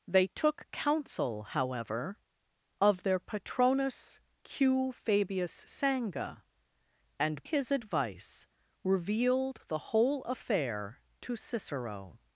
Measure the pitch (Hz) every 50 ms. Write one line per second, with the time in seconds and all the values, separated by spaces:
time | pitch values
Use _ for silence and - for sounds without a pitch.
0 | _ - 170 185 185 196 _ - - 302 - - - _ - - - 294 302 320
1 | - - - - 151 123 110 107 107 - - 151 131 127 127 120 113 - 110 117
2 | 131 175 208 _ _ _ _ _ _ _ _ _ _ _ _ _ 196 208 196 185
3 | - 196 185 180 _ - - 202 _ - - - 247 254 269 269 269 269 - -
4 | - - - - _ _ _ _ _ - - - 269 262 262 262 262 262 254 -
5 | _ - 208 208 202 180 196 185 180 170 - - - - - - 285 277 269 262
6 | 240 208 - 131 117 156 - - _ _ _ _ _ _ _ _ _ _ _ _
7 | _ _ _ - 147 156 156 139 _ - - 285 262 - 277 262 226 - - 151
8 | 127 110 90 87 - - - - - _ _ _ _ _ _ _ _ 185 190 185
9 | 170 180 214 220 247 247 254 262 262 269 262 - - - 160 156 - - - 220
10 | 233 262 294 269 - - 254 - - - 226 170 139 123 107 104 104 101 - _
11 | _ _ _ _ - - 240 - - - - 214 - - 147 135 123 113 104 98
12 | 98 92 82 - _ _ _